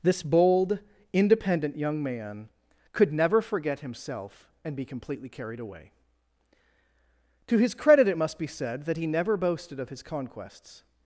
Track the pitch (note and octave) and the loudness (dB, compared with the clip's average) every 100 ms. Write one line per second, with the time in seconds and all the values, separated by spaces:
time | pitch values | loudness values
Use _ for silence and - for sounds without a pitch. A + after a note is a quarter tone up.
0 | E3+ F3+ D3 E3 F3+ F#3 F#3 G3+ - _ | 2 0 2 4 6 4 2 -4 -6 _
1 | _ F#3 G3+ A3 G3 E3+ D3 D3+ D3 D3+ | _ 2 4 4 4 0 -2 -2 -4 -2
2 | C#3 A#2+ G#2 G#2 A2 _ _ _ _ - | -4 -6 -8 -12 -16 _ _ _ _ 2
3 | F#3 D3+ E3 A3 G3 G3 D3+ C#3 C#3 A#2 | 2 4 2 2 0 -4 -2 -4 -8 -10
4 | - A#2+ G2+ _ _ _ D#3+ C#3 C3 B2+ | -10 -8 -10 _ _ _ -10 -8 -8 -10
5 | - C#3+ B2 - A2+ A#2 A2 F2 C#2+ _ | -8 -10 -10 -12 -10 -10 -12 -14 -20 _
6 | _ _ _ _ _ _ _ _ _ _ | _ _ _ _ _ _ _ _ _ _
7 | _ _ _ _ - A#3 A#3 - D4 D4 | _ _ _ _ 0 2 2 2 6 8
8 | G#3+ E3 D#3+ - D#3 - B2 C3 D3 D#3+ | 6 2 -4 -4 -10 -6 -6 -6 -6 -4
9 | E3 D#3 F3+ G3+ F3 E3+ - C3+ B2 C3+ | -2 -2 0 0 0 -2 -8 -10 -10 -12
10 | - D#3 B2+ A2+ F#2+ - - - _ _ | -10 -8 -8 -12 -16 -18 -20 -20 _ _